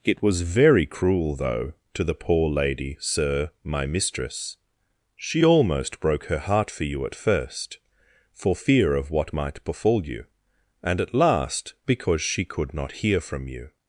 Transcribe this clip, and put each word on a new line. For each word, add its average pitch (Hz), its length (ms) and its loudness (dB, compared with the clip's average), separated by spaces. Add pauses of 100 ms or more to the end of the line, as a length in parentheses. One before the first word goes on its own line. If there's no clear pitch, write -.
It - 180 0
was 98 200 2
very 101 440 6
cruel, 87 500 0
though, 65 380 -4 (200)
to 95 100 -4
the 80 120 4
poor 80 340 2
lady, 69 500 -2
sir, 73 520 -2 (120)
my 73 220 -4
mistress; - 720 -4 (580)
she - 280 0
almost 113 560 4
broke 78 260 0
her 80 140 -2
heart 101 320 0
for - 140 -6
you 69 200 -4
at - 80 -8
first, - 680 -4 (540)
for 92 220 0
fear 104 400 2
of 69 160 -4
what 76 240 -2
might 71 300 -6
befall 104 420 -2
you, 57 200 -10 (560)
and 90 180 -2
at - 140 -4
last 117 600 0 (120)
because 87 360 0
she - 220 -4
could 73 300 -6
not 69 180 -6
hear 98 280 0
from 67 280 -8
you. 62 220 -14 (180)